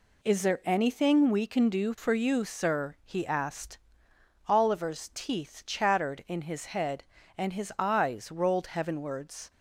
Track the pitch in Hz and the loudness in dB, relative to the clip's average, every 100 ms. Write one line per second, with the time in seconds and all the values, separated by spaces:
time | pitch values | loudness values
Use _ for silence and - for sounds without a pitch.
0 | _ _ 220 202 190 185 - 185 233 - | _ _ 0 2 2 0 0 2 2 2
1 | 285 294 285 208 226 254 233 190 208 226 | 4 6 6 4 2 2 2 2 -2 -2
2 | - 226 240 269 208 - 170 151 143 - | 0 2 2 0 -2 -2 0 0 -4 -10
3 | _ 185 - 147 143 - - - _ _ | _ -6 -2 -2 -2 -8 -16 -18 _ _
4 | _ _ _ _ - 214 226 190 170 151 | _ _ _ _ 2 4 4 2 -2 -6
5 | - - - 214 143 - - - 208 196 | -12 -12 -4 -4 -4 -14 -10 0 2 2
6 | 147 139 - 175 156 151 - 202 151 139 | 0 -6 -8 -8 -6 -10 -6 -4 -4 -4
7 | _ - - - 190 185 196 - 190 214 | _ -20 -18 -6 -4 -4 -6 -4 0 2
8 | 151 113 - 165 180 185 175 175 165 156 | 0 -2 -10 0 2 0 -2 -4 -4 -4
9 | 147 135 147 - - _ | -6 -8 -10 -16 -18 _